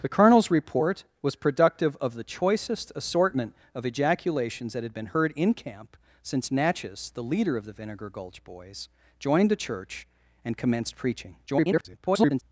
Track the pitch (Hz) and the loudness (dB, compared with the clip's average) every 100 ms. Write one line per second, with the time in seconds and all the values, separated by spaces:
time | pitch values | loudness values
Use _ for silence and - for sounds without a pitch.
0 | - - 214 233 - 160 - - 160 196 | -2 6 8 8 6 0 2 0 0 -2
1 | - _ 143 - 151 135 165 - 160 143 | -12 _ -6 0 -2 4 4 4 -2 0
2 | 127 117 - - 214 214 - 226 - - | -6 -4 -12 -2 0 0 -2 -8 -8 -10
3 | - 170 185 131 110 _ _ 127 123 120 | -2 2 2 0 -4 _ _ -8 -6 0
4 | 143 175 180 151 117 - 117 120 113 110 | 0 0 0 -2 -4 -6 -8 -6 -8 -10
5 | 107 156 160 151 180 233 135 101 110 - | -4 0 0 2 0 0 -6 -14 -20 -20
6 | _ _ - 135 - 135 156 180 98 101 | _ _ -6 -4 -2 0 0 -2 -10 -12
7 | - - 120 190 202 120 104 101 107 101 | -14 -10 -4 -2 0 -2 -6 -14 -12 -12
8 | 104 104 92 - - 90 90 101 - _ | -12 -12 -14 -16 -20 -18 -16 -16 -18 _
9 | _ _ 139 156 208 208 - 101 95 - | _ _ 0 4 4 2 -4 -8 -8 -16
10 | - _ _ _ 120 113 127 117 113 - | -16 _ _ _ -6 -2 0 0 -4 -4
11 | 131 113 98 - - 139 156 160 - - | -4 -4 -10 -20 -2 0 2 0 -2 -8
12 | - 202 220 135 _ | -2 2 4 2 _